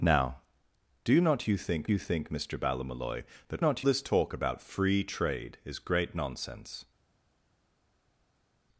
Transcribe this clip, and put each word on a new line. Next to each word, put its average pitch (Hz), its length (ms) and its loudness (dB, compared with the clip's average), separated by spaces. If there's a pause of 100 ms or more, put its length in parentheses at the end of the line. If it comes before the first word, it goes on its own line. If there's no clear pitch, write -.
Now, 69 360 4 (640)
do 143 180 6
not 156 260 2
you 104 100 2
think 82 340 -2
you 101 100 4
think, 80 340 -2
Mister 76 260 -4
Ballymolloy, 64 680 -4 (240)
that - 120 -6
not 143 260 0
this 135 180 4
talk 87 320 2
about 67 280 -4
free 98 420 0
trade 65 600 -4
is 71 140 -8
great 87 360 -2
nonsense?" 65 720 -8 (1900)